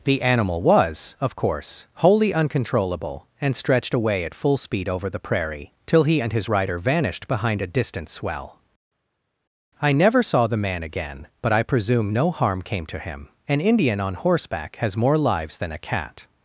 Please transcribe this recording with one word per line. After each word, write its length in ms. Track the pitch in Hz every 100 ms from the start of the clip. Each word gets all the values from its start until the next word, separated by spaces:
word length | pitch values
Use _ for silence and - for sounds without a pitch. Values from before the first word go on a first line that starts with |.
The 200 | - 135
animal 400 | 127 123 98 85
was 520 | 117 196 85 78 - -
of 140 | 135
course 500 | - 104 76 - - -
wholly 380 | - 170 214 214
uncontrollable, 920 | 160 156 143 117 120 95 85 78 69 _ _
and 160 | 143
stretched 380 | 127 - 127 -
away 300 | 131 110 98
at 100 | 82
full 240 | - 147 139
speed 320 | - 104 92
over 220 | 92 95
the 80 | -
prairie, 540 | - 104 80 76 71 _
till 200 | - 165
he 140 | 147 156
and 140 | 117
his 160 | 113 104
rider 320 | 104 95 87
vanished 480 | 98 160 120 - -
behind 340 | 110 113 104
a 60 | 95
distant 400 | 123 113 95 78
swell. 520 | - 95 76 62 - _ _ _ _ _ _ _ _ _ _ _ _
I 120 | 147
never 320 | 139 190 247
saw 240 | 226 135 117
the 80 | 113
man 260 | 101 90
again, 460 | 82 92 76 69 - _
but 120 | 110
I 100 | 107
presume 500 | 113 131 101 123 101
no 200 | 107 165
harm 300 | 160 117 92
came 240 | - 98 78
to 120 | 78
him. 300 | - 73 71 _ -
An 140 | 143
Indian 400 | 190 233 143 101
on 140 | 98
horseback 640 | 92 175 170 - 85 73 -
has 200 | 113 104
more 200 | 123 156
lives 400 | 139 87 80 -
than 140 | 85
a 80 | 78
cat. 480 | - 107 76 - - _